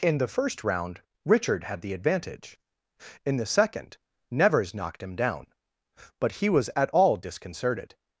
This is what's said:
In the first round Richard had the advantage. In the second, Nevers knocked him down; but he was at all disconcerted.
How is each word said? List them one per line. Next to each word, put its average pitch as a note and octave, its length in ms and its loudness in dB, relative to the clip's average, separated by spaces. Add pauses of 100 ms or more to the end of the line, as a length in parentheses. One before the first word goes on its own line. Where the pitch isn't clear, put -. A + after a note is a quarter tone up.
In D#3+ 160 4
the C3+ 100 2
first - 360 -2
round F2+ 380 -2 (240)
Richard D3 400 2
had F#2 160 -8
the G2 120 -6
advantage. D3 640 -4 (680)
In C#3 120 0
the A#2 80 -2
second, - 520 0 (340)
Nevers C3 420 2
knocked F#2 300 -8
him F#2 120 -10
down; F#2 320 -2 (720)
but - 140 0
he G#3 160 -2
was D3+ 260 4
at C#3 140 2
all E3 280 4
disconcerted. F#2+ 800 -6 (240)